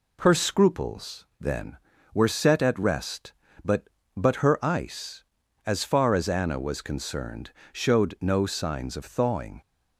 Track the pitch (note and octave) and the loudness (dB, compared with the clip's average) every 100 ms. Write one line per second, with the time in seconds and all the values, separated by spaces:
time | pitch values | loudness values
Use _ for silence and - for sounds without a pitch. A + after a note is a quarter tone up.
0 | _ _ F3+ E3+ - - G3 - B1+ G#1+ | _ _ 4 4 2 4 4 4 -8 -8
1 | - - _ _ C#2 B1 G#1 C2+ _ _ | -14 -18 _ _ -4 -4 -6 -16 _ _
2 | _ G2+ A2 - D3+ D3+ C3 A#2+ G2 D2 | _ 0 2 4 4 4 2 2 0 0
3 | - - - _ _ - - G#2 _ _ | -6 -12 -16 _ _ -10 -2 -2 _ _
4 | _ - B2+ - C#3+ D3+ C3 B2+ B1+ - | _ -2 0 2 2 2 0 -4 -6 -12
5 | - - _ _ _ _ - G2+ - C#3 | -14 -16 _ _ _ _ -4 -4 0 2
6 | C3 F#2+ F#2 F2+ F2 C#2 C#2 D2 - C#2+ | 4 2 2 0 0 -2 -4 -6 -6 -8
7 | - D2 A#1+ A1+ A#1 _ - - - A#2 | -6 -8 -8 -10 -14 _ -20 -4 2 4
8 | G2 - F#2 F#2+ G2 - E2+ C#2+ C2 D2+ | 2 -2 0 2 0 -2 -4 -4 -6 -10
9 | - - B2 F#2+ A1+ G#1 _ _ _ | -8 -2 -2 -2 -8 -16 _ _ _